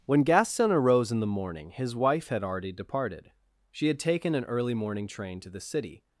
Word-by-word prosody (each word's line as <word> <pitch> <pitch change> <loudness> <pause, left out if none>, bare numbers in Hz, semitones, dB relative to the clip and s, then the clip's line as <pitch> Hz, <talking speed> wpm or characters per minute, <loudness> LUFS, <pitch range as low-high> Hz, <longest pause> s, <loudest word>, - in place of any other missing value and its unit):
When 145 +2 +5
Gaston 215 - +5
arose 125 - +5
in 115 - 0
the 110 - -1
morning, 90 -6 -5
his 120 +6 -6
wife 140 +6 +2
had 110 -6 -2
already 95 0 -5
departed. 125 +4 -6 0.4
She 150 - -1
had 150 -3 0
taken 165 +2 0
an 130 -4 -1
early 120 0 -1
morning 105 -2 -4
train 95 -3 -10
to 95 - -15
the 100 +2 -12
city. - - -6
120 Hz, 205 wpm, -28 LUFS, 100-145 Hz, 0.4 s, When